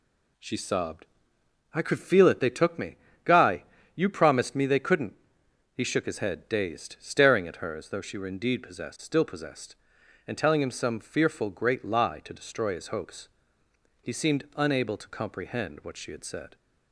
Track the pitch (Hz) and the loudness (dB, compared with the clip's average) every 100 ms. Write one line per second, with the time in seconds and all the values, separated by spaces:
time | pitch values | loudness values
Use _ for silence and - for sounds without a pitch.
0 | _ _ _ _ - 110 - 98 80 82 | _ _ _ _ -8 -8 -2 -2 -2 -8
1 | - _ _ _ _ _ _ 156 - - | -20 _ _ _ _ _ _ -6 -2 -4
2 | - 185 175 - 127 - 170 - 92 - | 4 8 8 8 0 2 0 0 -10 -12
3 | _ _ - 170 127 87 - _ _ - | _ _ 4 6 6 2 -10 _ _ -4
4 | 196 - 160 127 117 135 135 135 - 180 | -4 4 6 6 0 -2 0 0 2 0
5 | 107 - _ _ _ _ _ - 123 135 | -2 -10 _ _ _ _ _ -6 -2 -2
6 | 110 - 104 78 - 107 92 73 - - | -4 -4 -4 -6 -4 -2 -2 -8 -16 -18
7 | - - 139 113 85 - 85 78 - 101 | -4 6 6 6 0 -10 -10 -10 -8 -8
8 | - 104 95 95 120 123 - 90 76 - | -8 -8 -8 -4 -2 -4 -6 -12 -12 -14
9 | - 160 151 82 78 - - - _ _ | -2 0 0 -6 -14 -16 -20 -20 _ _
10 | _ _ - 110 151 156 135 - 123 113 | _ _ -12 0 2 2 0 -2 -4 -4
11 | - 147 160 - 107 87 117 127 92 113 | -4 0 0 0 -6 -2 -2 -2 -2 0
12 | 104 76 - 90 - - 110 85 - 107 | 0 -2 -14 -16 -14 -4 -4 -4 -6 -8
13 | 80 - - _ _ _ _ _ _ _ | -8 -16 -20 _ _ _ _ _ _ _
14 | - 120 160 143 - - 147 131 110 104 | -10 -2 0 -2 -4 -2 0 0 -2 -6
15 | - - 107 - 90 120 90 73 85 - | -10 -8 -8 -8 -8 -6 -8 -10 -14 -14
16 | - 78 - 90 - _ _ _ _ | -14 -14 -12 -12 -12 _ _ _ _